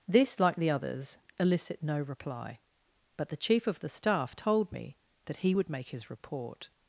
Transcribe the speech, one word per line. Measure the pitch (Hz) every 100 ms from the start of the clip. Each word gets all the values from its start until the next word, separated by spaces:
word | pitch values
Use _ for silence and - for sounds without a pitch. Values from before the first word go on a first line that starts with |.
| -
This, | 196 262 -
like | 185
the | 175 165
others, | 143 135 127 135 - _ -
elicit | 180 175 - 175
no | 156 147
reply. | 143 139 147 123 110 117 _ _ _ _ _ -
But | 151
the | 151
chief | - 233 226
of | 180
the | 156
staff | - 214 185 127
told | - 220 220 208
me | - 113 - _ _
that | - 151
he | 185
would | 190 185
make | 139 127
his | 127 -
report. | - - 143 120 - - _